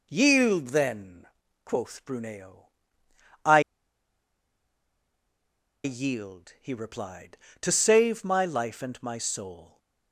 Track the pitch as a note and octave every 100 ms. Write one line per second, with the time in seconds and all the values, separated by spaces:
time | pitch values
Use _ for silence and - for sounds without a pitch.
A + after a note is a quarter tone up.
0 | _ D3 C#4+ C4+ B3 F#3 B2+ D3 C3+ G#2+
1 | F#2+ F2 - _ _ _ - C3+ G#2+ -
2 | - B2+ A2+ G#2 F#2+ F#2+ _ _ _ _
3 | _ _ _ _ D#3 D3+ D3 _ _ _
4 | _ _ _ _ _ _ _ _ _ _
5 | _ _ _ _ _ _ _ _ C#3+ B2
6 | C3+ A#2+ G2+ F#2 F2+ - - A#2+ A2 A#2+
7 | G2 F2+ F2 - - _ F3+ - - A3
8 | A#3 A3 F#3+ F#3+ F#3 B2+ A#2 - C3 B2
9 | A#2+ A#2 - - F#2+ E2+ E2 _ _ _
10 | _